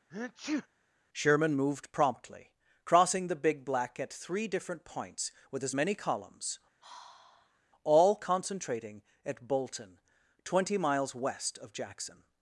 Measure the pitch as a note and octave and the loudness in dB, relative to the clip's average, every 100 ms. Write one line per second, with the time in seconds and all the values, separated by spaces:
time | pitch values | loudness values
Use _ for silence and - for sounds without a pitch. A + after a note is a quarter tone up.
0 | _ F#3 B3 - - D4+ - _ _ _ | _ -10 -10 -10 -4 -4 -4 _ _ _
1 | _ - D3 D3 D#3 C#3 C#3 C#3 - - | _ 0 4 4 4 2 0 -2 -8 2
2 | C#3 A#2 - G2 - _ _ _ - E3+ | 2 2 -14 -18 -20 _ _ _ 6 6
3 | F3+ F#3+ F3 E3 D#3 D3 C3+ B2+ B2 - | 6 2 -2 0 0 0 -2 -2 -2 -6
4 | C3 - - F#3 A3 F3+ - E3+ - C#3+ | -8 -10 -6 -4 -2 -4 -6 -10 -10 -10
5 | G2 - - _ _ C3+ C3+ C3+ E3 G#3 | -10 -8 -8 _ _ -6 -4 0 0 -2
6 | - A2+ F#2 - - - _ _ - - | -2 -4 -6 -12 -10 -10 _ _ -20 -18
7 | - - - _ _ _ _ _ D3+ D3+ | -20 -20 -20 _ _ _ _ _ 6 8
8 | F#3 G#3 - F#3 - F#3+ - A#2 G#2+ G#2 | 8 4 0 -2 0 -8 -4 -6 -6 -16
9 | _ _ C#3+ C3+ A#2+ C3+ B2+ - G2+ F2 | _ _ -10 -10 -2 -2 -2 -10 -14 -20
10 | _ _ _ _ - F3+ F#3+ G3+ D#3 C#3 | _ _ _ _ -2 0 0 0 2 2
11 | C3+ B2+ B2+ - - - A2+ - G#2+ F#2+ | 0 -4 -6 -4 -10 -10 -14 -10 -10 -10
12 | - F2 _ _ | -14 -14 _ _